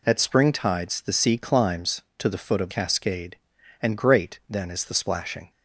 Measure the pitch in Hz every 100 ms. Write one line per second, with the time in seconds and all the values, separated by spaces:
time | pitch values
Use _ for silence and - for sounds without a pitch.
0 | - 113 - 131 147 143 107 90 87 -
1 | - - 120 117 - 135 104 85 87 -
2 | _ - 110 95 - 101 90 - 90 -
3 | 107 90 87 - _ _ - _ 113 107
4 | 127 127 101 - _ 104 90 87 - -
5 | - 90 - - 95 _